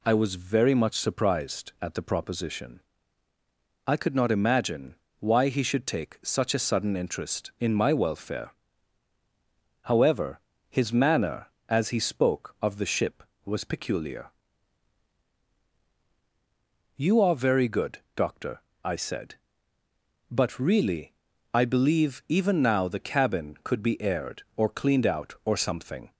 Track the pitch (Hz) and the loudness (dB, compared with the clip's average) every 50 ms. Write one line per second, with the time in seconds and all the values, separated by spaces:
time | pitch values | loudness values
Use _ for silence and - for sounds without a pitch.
0 | _ 117 110 110 110 101 92 90 90 90 107 110 117 135 135 123 113 110 - - | _ 2 2 2 2 0 -2 -8 -6 0 2 4 4 6 4 4 2 0 0 -2
1 | - 110 90 - 113 101 90 80 73 67 - - - - _ _ 90 85 - - | -4 -4 -2 0 0 2 2 0 -2 -6 -10 -12 -14 -18 _ _ -8 -6 -6 -6
2 | 85 - 98 87 - - 92 - 90 78 - - - 62 60 - _ _ _ _ | -4 -2 -2 -2 -2 -4 -8 -6 -6 -8 -8 -10 -12 -14 -16 -20 _ _ _ _
3 | _ _ _ _ _ _ _ _ _ _ _ _ _ _ _ _ _ - 143 151 | _ _ _ _ _ _ _ _ _ _ _ _ _ _ _ _ _ 0 0 0
4 | - 160 135 135 123 113 113 101 101 113 127 127 104 - 82 71 67 65 - _ | 0 0 2 2 2 2 2 2 4 4 4 2 2 -2 -8 -8 -10 -16 -20 _
5 | _ _ _ _ - 107 110 123 135 139 120 139 127 - - 131 123 - - 127 | _ _ _ _ 0 2 2 4 2 2 0 -2 -2 -2 -2 -4 -4 -4 -6 -6
6 | 120 _ - _ - - - - 127 - - 131 - - 113 95 98 104 98 90 | -6 _ -14 _ -10 -4 -2 -2 -2 -2 -2 -4 -2 0 0 0 0 -2 -2 -4
7 | 90 92 - - 78 - - - - - _ _ 120 113 107 101 107 131 156 135 | -4 -6 -6 -8 -6 -8 -8 -10 -10 -16 _ _ -2 0 2 2 2 2 2 2
8 | 95 80 78 - - - 73 60 57 - _ _ _ _ _ _ _ _ _ _ | 0 0 -2 -6 -8 -10 -10 -10 -10 -12 _ _ _ _ _ _ _ _ _ _
9 | _ _ _ _ _ _ _ _ _ _ _ _ _ _ _ _ _ - 123 113 | _ _ _ _ _ _ _ _ _ _ _ _ _ _ _ _ _ 0 4 4
10 | 123 151 147 101 80 67 69 - _ _ _ _ _ _ - 131 123 104 117 120 | 4 4 2 0 -4 -6 -8 -14 _ _ _ _ _ _ -2 0 0 2 2 2
11 | 135 151 165 135 101 82 64 55 - _ _ _ _ - 113 113 110 - 120 113 | 4 4 2 2 0 -2 -4 -8 -14 _ _ _ _ 0 0 0 0 0 -4 -4
12 | - - - _ 143 101 78 - - - _ _ - 107 98 101 104 - - - | -4 -6 0 _ 2 2 2 -2 -10 -20 _ _ -4 -4 -2 -2 -4 -4 -2 -2
13 | 117 - _ _ - _ _ _ _ 98 104 104 - _ - - - - 104 87 | -2 -4 _ _ -20 _ _ _ _ -6 -6 -6 -4 _ -8 -8 -4 -4 -4 -4
14 | 78 73 64 58 - - _ _ _ _ _ _ _ _ _ _ _ _ _ _ | -4 -6 -10 -12 -14 -16 _ _ _ _ _ _ _ _ _ _ _ _ _ _
15 | _ _ _ _ _ _ _ _ _ _ _ _ _ _ _ _ _ _ _ _ | _ _ _ _ _ _ _ _ _ _ _ _ _ _ _ _ _ _ _ _
16 | _ _ _ _ _ _ _ _ _ _ _ _ _ _ _ _ _ _ _ - | _ _ _ _ _ _ _ _ _ _ _ _ _ _ _ _ _ _ _ -2
17 | 135 175 220 233 208 180 165 123 127 131 131 135 127 117 101 104 78 69 - - | 2 4 4 6 6 4 2 2 2 4 4 4 2 2 0 -2 -2 -2 -6 -16
18 | _ _ _ - 95 78 _ _ - 73 - - _ _ _ _ _ 92 87 - | _ _ _ -2 -2 -2 _ _ -10 -10 -10 -10 _ _ _ _ _ -6 -4 -4
19 | - - - 57 53 - - _ _ _ _ _ _ _ _ _ _ _ _ _ | -6 -8 -8 -10 -10 -14 -20 _ _ _ _ _ _ _ _ _ _ _ _ _
20 | _ _ _ _ _ _ 120 123 131 117 - - 127 160 214 220 156 101 87 78 | _ _ _ _ _ _ 0 0 0 0 0 -2 0 2 2 2 2 2 -2 -2
21 | 71 - _ _ _ _ _ _ _ _ - 120 127 120 127 127 131 143 165 160 | -6 -12 _ _ _ _ _ _ _ _ 2 2 2 4 2 2 4 4 4 2
22 | 156 143 127 - _ - 151 185 175 196 196 165 131 120 107 98 92 92 95 98 | 2 0 -2 -10 _ 0 0 0 2 2 2 2 2 2 2 2 0 0 -2 -6
23 | _ - - 143 131 120 101 87 78 73 76 _ _ - 127 110 104 117 117 - | _ -2 0 2 2 2 0 -2 -4 -8 -14 _ _ -4 -4 0 0 -2 -2 0
24 | 107 101 90 80 69 64 - - - _ _ - 110 107 _ - - 139 139 131 | -2 -2 -2 -2 -4 -8 -12 -14 -20 _ _ -2 -2 -2 _ -2 0 2 2 4
25 | 113 101 80 78 76 - - - _ 110 107 - - - 82 82 - - 73 65 | 4 2 2 0 -6 -10 -18 -6 _ -2 -2 0 -2 -4 -4 -6 -8 -10 -12 -12
26 | 57 - _ | -12 -16 _